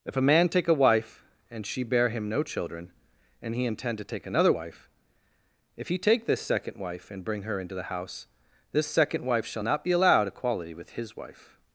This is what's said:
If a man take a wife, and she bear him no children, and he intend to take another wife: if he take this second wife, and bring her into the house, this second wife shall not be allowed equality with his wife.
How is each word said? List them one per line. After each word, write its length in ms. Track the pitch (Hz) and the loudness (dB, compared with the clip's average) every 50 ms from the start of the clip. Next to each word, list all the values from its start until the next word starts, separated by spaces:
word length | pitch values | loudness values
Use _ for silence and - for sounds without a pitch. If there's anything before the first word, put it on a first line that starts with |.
| _ | _
If 120 | - - | 2 2
a 40 | 135 | 4
man 280 | 131 139 151 165 175 170 | 6 6 6 6 6 4
take 180 | - 180 180 | 2 2 4
a 60 | - 160 | 4 4
wife, 500 | 139 135 123 110 110 110 - - - _ _ _ _ _ _ | 6 6 6 6 4 2 -2 -18 -20 _ _ _ _ _ _
and 160 | 117 113 104 | -10 -10 -8
she 160 | - - 131 | -6 -4 -4
bear 260 | 123 113 123 120 120 117 | -2 0 2 2 2 2
him 200 | 113 117 107 104 | 0 -4 -4 -2
no 140 | 107 131 | -2 -4
children, 500 | 156 - - - 87 82 82 85 87 87 _ _ _ _ _ _ _ _ _ _ | -4 -4 -4 -6 -4 -4 -6 -10 -12 -14 _ _ _ _ _ _ _ _ _ _
and 120 | 117 113 117 | -8 -6 -4
he 120 | 120 127 | -2 -2
intend 320 | 120 107 - - 123 113 104 | -2 -4 -4 -4 -6 -6 -6
to 60 | 104 | -8
take 220 | - 117 98 - | -8 -8 -8 -8
another 260 | 98 98 139 185 185 | -2 0 2 2 2
wife: 400 | 131 85 80 82 - - - _ _ _ _ _ _ _ _ _ _ _ _ _ _ _ _ _ _ | 2 0 -4 -10 -14 -16 -20 _ _ _ _ _ _ _ _ _ _ _ _ _ _ _ _ _ _
if 120 | - 117 | -12 -6
he 100 | - 185 | -4 -4
take 280 | 180 - 214 226 233 247 | 0 4 2 2 2 2
this 160 | - 135 - | -2 -2 -2
second 360 | - - 123 107 - 113 - | 0 -2 -2 -2 -2 -6 -8
wife, 320 | 98 98 90 87 90 - - | -6 -6 -6 -6 -8 -10 -12
and 160 | 107 95 87 | -12 -8 -6
bring 180 | 110 107 104 98 | -4 -4 -4 -4
her 160 | 110 107 95 | -4 -4 -6
into 160 | 92 85 95 | -6 -6 -8
the 80 | 92 92 | -8 -6
house, 440 | - 95 90 92 - - - - _ _ _ _ _ _ _ _ _ | -6 -6 -8 -8 -8 -12 -16 -16 _ _ _ _ _ _ _ _ _
this 160 | - 147 156 | -4 -2 -2
second 380 | - - 165 151 - - 147 120 | 0 2 2 2 2 0 -6 -2
wife 200 | 127 123 117 110 | 0 0 0 -2
shall 180 | - - 113 | -4 -6 -4
not 220 | 101 113 135 - - | -2 -2 -2 -2 0
be 80 | 180 | -2
allowed 360 | 175 175 185 185 156 113 104 | 0 2 4 4 4 4 2
equality 460 | 98 - - - 123 113 92 85 82 82 | 0 -4 -4 -2 -2 -2 -2 -4 -8 -10
with 180 | 82 90 - | -12 -14 -10
his 240 | - - 117 107 - | -8 -8 -8 -8 -10
wife. 420 | - 71 - - - - - _ _ _ _ | -12 -12 -12 -14 -20 -20 -20 _ _ _ _